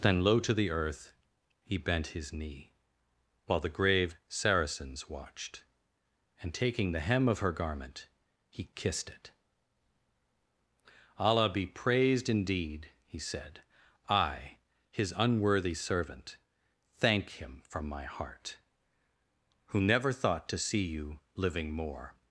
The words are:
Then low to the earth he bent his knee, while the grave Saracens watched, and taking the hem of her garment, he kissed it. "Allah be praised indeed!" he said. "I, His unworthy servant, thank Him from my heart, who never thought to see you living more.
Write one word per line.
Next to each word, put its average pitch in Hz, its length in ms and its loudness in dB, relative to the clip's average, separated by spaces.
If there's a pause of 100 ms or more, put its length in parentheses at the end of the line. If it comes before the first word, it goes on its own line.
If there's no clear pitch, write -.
Then 92 220 6
low 107 160 6
to 113 140 0
the 101 180 2
earth 78 420 -4 (480)
he - 160 -6
bent 85 400 -2
his 78 160 -8
knee, 76 400 -10 (720)
while 90 140 2
the 78 180 -4
grave 95 380 4 (120)
Saracens 73 800 0
watched, - 560 -14 (800)
and 85 140 -6
taking 120 360 0
the 80 140 -2
hem 127 240 4
of 104 100 2
her 95 120 2
garment, 76 580 -6 (400)
he - 240 -10
kissed - 380 -4
it. - 180 -20 (1900)
"Allah 110 300 6
be 92 180 0
praised 127 600 2
indeed!" 90 600 0 (160)
he - 140 -12
said. - 420 -10 (480)
"I, 73 480 0 (320)
His 98 260 -4
unworthy 101 600 2
servant, 82 600 -4 (600)
thank 104 460 0
Him 65 280 -14
from 76 180 -6
my 71 160 -8
heart, - 540 -10 (1120)
who 110 120 0
never 120 320 4
thought 92 380 -2
to - 80 -2
see 98 280 -2
you 76 360 -8 (140)
living 85 360 -2
more. 76 440 -8 (160)